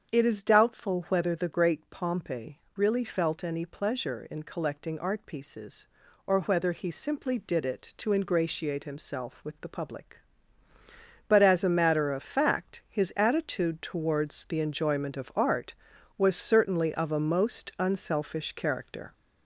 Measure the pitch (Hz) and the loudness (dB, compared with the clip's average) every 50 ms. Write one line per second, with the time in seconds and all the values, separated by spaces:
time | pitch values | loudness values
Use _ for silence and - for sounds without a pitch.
0 | _ _ - 233 226 233 214 196 - - 214 208 226 240 - - - 208 185 180 | _ _ 2 4 4 4 0 0 2 6 8 8 6 6 2 -6 -4 -2 -2 -2
1 | 170 - 190 175 170 175 170 160 180 165 - 175 170 175 165 - _ _ - - | 0 0 0 2 2 0 0 0 -2 -2 2 4 4 4 4 0 _ _ -8 -4
2 | 180 170 175 180 175 - 135 120 113 - 139 _ _ _ _ - 202 208 233 247 | -2 -2 -2 -2 -4 -4 -8 -6 -8 -12 -14 _ _ _ _ 0 0 2 2 0
3 | 240 - - - 170 156 160 - - 170 165 165 170 - - - 202 208 254 247 | -4 -2 -2 0 0 0 0 -2 -4 -4 -4 -4 -4 -6 -6 -4 -2 -2 -2 -2
4 | - 143 123 110 113 - 156 156 156 - - 175 160 147 143 _ - 165 160 - | -4 -4 -4 -6 -8 -8 -10 -10 -10 -8 -6 -2 -2 -2 -2 _ -6 -6 -6 -4
5 | - 180 208 202 _ - - 139 135 - - 110 107 107 - - - _ _ _ | -4 -4 -4 -4 _ -10 -10 -10 -10 -10 -12 -12 -12 -12 -14 -18 -20 _ _ _
6 | _ - _ _ _ - 190 190 175 - 190 175 185 180 170 - - 175 160 - | _ -20 _ _ _ 0 0 0 2 2 0 2 2 0 -2 -2 -4 -6 -6 -4
7 | - 285 302 - - 262 254 220 - - - 160 135 131 120 - - - - - | -4 -4 -4 -2 -2 -2 -2 -2 -2 0 -2 0 0 -2 -4 -6 -12 -20 -16 -6
8 | - 214 202 196 190 - 180 165 165 160 - - 160 147 143 143 - 156 139 147 | 0 2 2 2 2 2 2 2 2 0 -2 -4 -2 -2 -2 -4 -6 -8 -10 -10
9 | - - 151 131 127 123 - - _ 151 - _ - 160 - - 160 - 113 - | -8 -6 -6 -6 -6 -8 -10 -12 _ -12 -12 _ -12 -10 -6 -6 -6 -6 -8 -14
10 | - _ - - _ _ _ _ _ _ _ _ _ _ _ - - - - - | -14 _ -20 -20 _ _ _ _ _ _ _ _ _ _ _ -20 -20 -20 -20 -20
11 | - - - - _ _ 214 202 202 190 185 170 - 180 175 175 170 165 156 156 | -20 -20 -20 -20 _ _ 6 8 8 8 6 4 2 2 2 4 4 4 4 2
12 | 147 143 139 139 - - - 277 302 247 - - - _ - - _ _ _ 214 | 0 0 -2 -4 -8 -4 -2 0 2 2 0 -2 -4 _ -20 -20 _ _ _ -2
13 | 190 180 - - 208 226 269 330 320 - - - 175 170 160 165 - - - 170 | -2 0 0 0 2 2 2 0 -4 -4 -4 -2 -2 -2 -2 -4 -10 -8 -6 -2
14 | 156 160 156 151 151 151 - - - _ 165 156 156 151 143 - 160 151 147 143 | -2 0 0 0 -2 -2 -4 -10 -8 _ -2 -2 -2 -2 -2 0 0 0 0 0
15 | 143 139 135 139 127 - - - 233 269 156 123 123 - - _ - - - - | -2 -4 -6 -8 -10 -4 -2 0 2 2 0 -2 -4 -10 -18 _ -20 -20 -20 -20
16 | - _ _ - 196 190 185 - - - 220 220 - - 185 170 165 160 151 - | -20 _ _ 2 2 2 2 0 0 4 4 4 4 4 0 0 0 0 0 -2
17 | 165 147 156 151 151 156 165 180 202 240 - - - - - - 185 185 196 190 | -2 0 0 0 2 2 2 2 2 0 0 -6 -10 -10 -4 -2 0 0 0 0
18 | - - 170 147 151 - - 160 151 - - - - 156 131 - - _ - - | 0 -2 -2 -2 -2 -4 -6 -6 -6 -6 -8 -4 -2 -2 -2 -2 -6 _ -12 -12
19 | - - _ _ _ _ _ _ _ | -12 -12 _ _ _ _ _ _ _